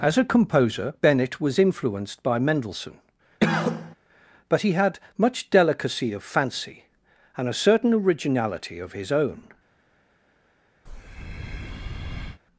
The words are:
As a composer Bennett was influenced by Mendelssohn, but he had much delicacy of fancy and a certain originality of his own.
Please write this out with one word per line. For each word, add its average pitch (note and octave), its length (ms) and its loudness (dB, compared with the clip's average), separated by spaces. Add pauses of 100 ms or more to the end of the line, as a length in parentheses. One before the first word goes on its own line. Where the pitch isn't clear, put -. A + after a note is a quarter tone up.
As D3+ 160 2
a B3+ 80 4
composer C#3 760 2
Bennett C3+ 380 4
was D3 200 0
influenced A2+ 640 0
by A#2+ 160 0
Mendelssohn, C3 600 -2 (1500)
but D#3+ 140 2
he G#3 100 2
had F#3 260 0 (180)
much B3 320 0
delicacy C#3 640 2
of G2+ 120 -10
fancy - 640 -4 (500)
and B2 120 -4
a A#2+ 60 -4
certain A3+ 400 4
originality C3 840 -2
of F2+ 120 -10
his G2 200 -6
own. C#3+ 420 -2 (3000)